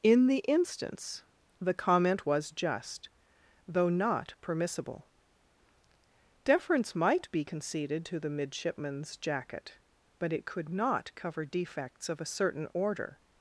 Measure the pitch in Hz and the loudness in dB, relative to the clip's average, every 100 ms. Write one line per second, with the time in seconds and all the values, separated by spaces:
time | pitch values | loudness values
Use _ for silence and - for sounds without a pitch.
0 | 214 240 254 269 - 311 349 - - - | 8 8 8 4 4 4 4 -2 -6 -6
1 | - - _ _ _ _ 185 185 - 180 | -12 -12 _ _ _ _ -2 0 4 6
2 | 175 190 - 147 151 - 170 110 - - | 6 2 2 0 0 -2 -2 -2 -6 -14
3 | - _ _ _ _ _ - 175 175 175 | -16 _ _ _ _ _ -4 2 2 2
4 | 220 175 - - - 160 170 - - - | 0 0 -4 -12 -4 -2 -2 -4 -8 -12
5 | - _ _ _ _ _ _ _ _ _ | -16 _ _ _ _ _ _ _ _ _
6 | _ _ _ _ - 320 - 311 220 170 | _ _ _ _ 4 4 4 0 2 2
7 | 175 349 - 165 147 160 - 160 143 156 | 2 2 0 -4 -2 -6 -6 -6 -2 -4
8 | 165 170 151 147 139 - 170 - 147 139 | -4 -6 -4 -4 -4 -4 -6 -4 -6 -6
9 | 147 - 160 139 - - - - _ _ | -10 -8 -4 -4 -6 -14 -14 -20 _ _
10 | _ _ 170 165 - 185 156 185 240 226 | _ _ -4 -2 -4 -8 -6 -2 0 -2
11 | - - 175 165 151 180 175 - 131 _ | -4 -10 -8 -6 -4 -4 -4 -6 -8 _
12 | - 160 156 - 190 - 156 175 202 208 | -8 -6 -8 -2 -2 -2 -6 -2 -2 -2
13 | - - _ _ | -6 -10 _ _